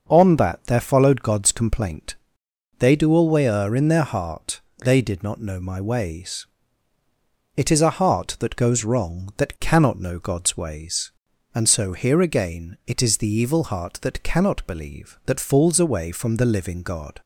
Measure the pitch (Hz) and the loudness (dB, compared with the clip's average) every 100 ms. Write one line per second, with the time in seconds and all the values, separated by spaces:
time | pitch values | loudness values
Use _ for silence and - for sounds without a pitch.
0 | _ 156 190 156 95 - - 120 - 135 | _ 6 8 6 2 -2 -2 -2 2 4
1 | 135 135 - 104 104 - 117 - 101 78 | 6 4 0 0 0 0 0 0 -2 -6
2 | - - _ _ _ _ _ _ 123 147 | -14 -20 _ _ _ _ _ _ 2 4
3 | 156 165 165 156 131 104 101 123 151 165 | 4 4 4 4 2 2 0 0 2 2
4 | 139 107 85 80 - - _ _ 123 131 | 0 -2 -4 -8 -10 -12 _ _ 2 2
5 | 107 95 101 - 107 95 92 92 101 123 | 2 -4 -6 -8 -8 -8 -8 -6 -4 -4
6 | 92 82 87 - - _ _ _ _ _ | -4 -8 -12 -14 -14 _ _ _ _ _
7 | _ _ _ _ _ - 131 151 160 - | _ _ _ _ _ -6 0 2 2 2
8 | 185 92 - - 120 - 120 120 104 127 | 0 0 -4 -8 -8 -2 0 0 0 -2
9 | 85 87 95 - 143 - - 165 143 95 | -2 -8 -12 -4 -6 -2 2 4 4 0
10 | 90 87 - 87 - - 82 76 80 - | -8 -8 -6 -4 -4 -4 -10 -10 -8 -8
11 | - _ _ _ _ 117 113 - 95 87 | -8 _ _ _ _ -2 2 2 0 -2
12 | 123 156 180 143 90 85 85 98 - 120 | 0 2 2 0 -4 -8 -14 -14 -8 -2
13 | 120 - 110 107 120 165 - 95 87 - | -2 -2 -2 -2 0 0 -2 -6 -8 -8
14 | 135 - - 165 190 - - 82 73 69 | -8 -4 -2 0 0 -2 -8 -10 -10 -14
15 | - - - 127 - 139 165 170 175 101 | -18 -10 -6 -4 2 2 4 2 0 0
16 | 82 87 117 113 123 104 87 87 87 85 | -4 -6 -4 0 0 0 -4 -8 -8 -8
17 | 73 - | -10 -16